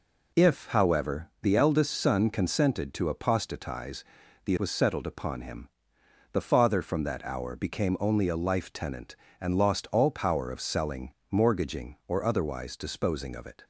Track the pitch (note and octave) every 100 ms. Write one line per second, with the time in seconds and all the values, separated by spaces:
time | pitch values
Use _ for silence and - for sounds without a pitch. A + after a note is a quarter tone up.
0 | _ _ _ - F3 - - A2+ F#2+ D#2+
1 | C#2+ D2 E2 _ G#2 G2+ D3+ D3 D3 -
2 | D3+ G2+ A2 - F2+ - D3 - C#2 -
3 | E2+ - - A2+ - D2+ - B1 B1+ C2+
4 | - - - _ - F#2 G2 - A#2+ D#2
5 | C#2+ - D#2 C2 B1+ A#1 C2+ _ _ _
6 | _ _ _ G2 - A2 A#2+ F#2+ E2+ E2+
7 | C#2+ B1 - C2 B1 B1 F#2 - F#2+ F#2
8 | G#2 G#2+ F#2 E2 F2+ F#2 - - D2+ B1+
9 | A1+ - _ _ F#2 F2+ G2+ F#2+ - A2
10 | D3 - F#2+ D#2 B1 B1+ - F2 D2+ C2+
11 | B1+ _ _ G2 A#2 F#2 D2+ D2+ B1 C2
12 | - F2+ A2 G2+ D#2 B1+ B1+ - - -
13 | F#2 D2+ C2+ A#1+ A1+ -